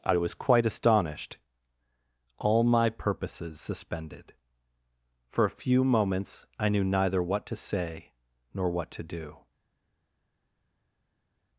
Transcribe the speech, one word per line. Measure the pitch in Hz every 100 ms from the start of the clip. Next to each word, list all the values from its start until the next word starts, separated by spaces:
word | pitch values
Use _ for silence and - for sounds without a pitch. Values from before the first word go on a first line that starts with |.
I | - 90
was | 85
quite | - - 120
astonished., | 117 - 120 110 82 76 - - _ _ _ _ _ _ _ _ _ _
All | 107 113
my | 120 117 117
purposes | - 104 95 - - 82 78
suspended | - 98 - 82 80 78 - _ _ _ _ _ _ _ _ _ _
for | -
a | 104
few | - 131 127
moments, | 131 117 98 95 98 - - -
I | 107
knew | 104
neither | 95 95 95 92
what | 87 101
to | -
say, | 95 - 98 82 80 - _ _ _ _
nor | 98 90
what | 87 80
to | -
do. | 80 85 76 - _ _ _ _ _ _ _ _ _ _ _ _ _ _ _ _ _ _ _ _ _